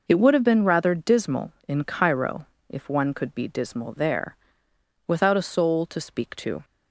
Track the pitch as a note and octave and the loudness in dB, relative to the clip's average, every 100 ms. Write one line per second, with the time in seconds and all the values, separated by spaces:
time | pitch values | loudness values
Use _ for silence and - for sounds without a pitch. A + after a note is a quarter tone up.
0 | - E3+ B3 C#4+ A#3+ A3+ G3 E3+ F3+ F3 | 2 4 6 6 4 4 4 4 2 0
1 | - A#3 G3 C3 - _ - C#3+ D3 - | 2 0 2 -4 -6 _ -6 -4 -4 0
2 | F3 C3 B2+ - - _ _ - - C#3+ | 0 2 -4 -6 -14 _ _ -14 -4 -2
3 | C#3 C#3 C3+ - A#2 - A#2+ A#2+ A#2 - | -2 -2 -6 -6 -6 -6 -6 -8 -10 -4
4 | D#3 A#2 - - _ _ _ _ _ _ | -2 -2 -6 -14 _ _ _ _ _ _
5 | - E3 G3 G3+ - - E3 E3 E3 E3 | -4 2 2 2 0 0 2 0 -2 -8
6 | - - A#2+ - - D#2 - _ _ | -8 -8 -8 -8 -8 -8 -12 _ _